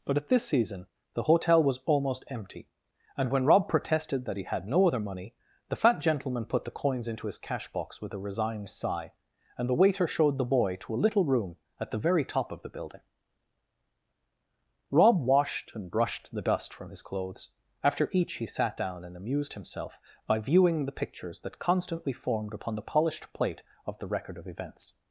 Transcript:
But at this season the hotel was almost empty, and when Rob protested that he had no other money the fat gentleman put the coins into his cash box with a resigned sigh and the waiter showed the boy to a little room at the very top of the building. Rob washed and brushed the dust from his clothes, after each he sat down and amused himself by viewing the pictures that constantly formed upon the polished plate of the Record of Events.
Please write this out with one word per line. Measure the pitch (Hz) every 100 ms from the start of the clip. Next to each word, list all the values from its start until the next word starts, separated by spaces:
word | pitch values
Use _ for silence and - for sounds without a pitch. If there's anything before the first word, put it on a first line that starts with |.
But | - 143
at | -
this | 254
season | - 135 101 95 - _ _
the | -
hotel | 113 165 170 165
was | 147 127
almost | - 147 139 120 -
empty, | 123 98 87 - _ _ _ _ -
and | 123
when | 131
Rob | 131 190 190
protested | 151 - 156 - 135
that | 127 101
he |
had | 92 98 95
no | 151 190
other | 123
money | 104 92 95 _ _ _ _
the | -
fat | 233 180
gentleman | 160 151 135 123 110
put | 131
the | -
coins | - 143 127 113
into | 110 107
his | -
cash | - 120 -
box | 92 82 -
with | 104
a | 101
resigned | 101 98 110 110 101
sigh | - 107 85 82 _ _ _ _ -
and | 123
the |
waiter | 131 190 190 170
showed | - 151 135
the |
boy | 123 131 101 92
to | -
a | 110
little | 175 208 160
room | 127 95 87 _ _
at | 113
the | 110
very | 143 180
top | - 139 127
of | 85
the | 82
building. | - 82 - _ _ _ _ _ _ _ _ _ _ _ _ _ _ _ _ _ _ _
Rob | 143 214 196
washed | 123 139 143 - - 113
and | 90
brushed | 110 117 - -
the | 110
dust | 104 101 -
from | - 87
his | -
clothes, | - 98 92 95 - _ _ _
after | 147 - 151
each | 185 170
he | - 113
sat | - 117 -
down | 95 90
and | 87 87
amused | 104 143 143
himself | - 90 92 85 - - _ -
by | 110
viewing | 107 175 180 165
the | 135
pictures | - 113 - 90 82
that | 98 -
constantly | - 185 - 165 -
formed | - - 110 107
upon | 107 -
the | 107
polished | - 151 165 - -
plate | - 113 82 _ _ -
of | 101
the | 95
Record | 101 - 87
of | 87
Events. | 85 90 - - _ _